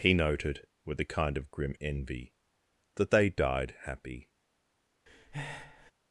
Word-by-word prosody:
He 95 0 +9
noted, 75 -4 +1 0.2
with - - -5
a - - +3
kind 75 -3 0
of 70 +1 -7
grim 70 -3 -3
envy, 65 -4 -5 0.7
that - - +3
they 100 -2 +8
died 65 -1 +1
happy. 60 -1 -9
70 Hz, 120 wpm, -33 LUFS, 65-80 Hz, 0.7 s, He